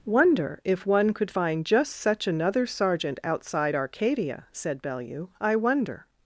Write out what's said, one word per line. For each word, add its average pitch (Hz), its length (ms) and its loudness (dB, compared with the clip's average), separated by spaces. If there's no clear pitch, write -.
wonder 240 580 4
if 185 220 0
one 202 280 4
could 208 180 -2
find 160 360 0
just 254 300 2
such 214 320 -2
another 196 400 0
Sergeant 175 560 -2
outside 151 540 -2
Arcadia," 156 800 -2
said 143 300 -6
Bellew, 131 460 -8
"I 214 160 2
wonder!" 220 500 -2